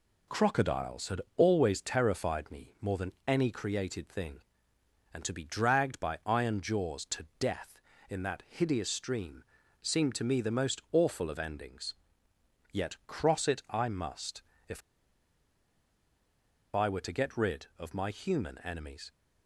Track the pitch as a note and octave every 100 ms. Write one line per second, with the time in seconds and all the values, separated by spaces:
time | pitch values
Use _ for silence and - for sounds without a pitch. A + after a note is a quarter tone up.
0 | _ _ _ - G3+ - F2+ C2+ B1+ B1
1 | - F#2 - - F3 F3 A#2+ F#2+ - C3+
2 | A#2+ F#2+ F2 D#2 D2 C#2+ C2+ _ G2+ F#2+
3 | F#2 - - C3+ B2+ - G#2+ G2+ F#2+ -
4 | D#2+ - D#2+ C#2 _ _ _ _ _ _
5 | _ E2 - F2 D2+ - A#2 C3+ C#3 B2
6 | E2 D#2+ G2 A#2 A#2+ G#2+ F2+ G#2+ F2 C#2
7 | - - D#2+ _ - - - - _ -
8 | - G2+ F#2+ E2+ - - E3+ B2+ F#2+ -
9 | - B2 E2+ C2+ - _ _ _ - D#3+
10 | D3 - A#2+ C3 G#2+ A#2 C3+ - _ D#3+
11 | E3+ - E2 D2+ D#2 C#2+ C#2 C#2+ - -
12 | _ _ _ _ _ _ _ G2+ E2 -
13 | - - D3+ D#3 - C3 - A2 A#2+ F#2+
14 | D#2 - - - _ _ _ F#2 _ _
15 | _ _ _ _ _ _ _ _ _ _
16 | _ _ _ _ _ _ _ G2+ G#2+ F#2+
17 | - F2+ C3+ - G#2 D2 - - - G2
18 | G2+ - - F3 E2 C2 F2 E2+ D2 C#2
19 | - _ _ _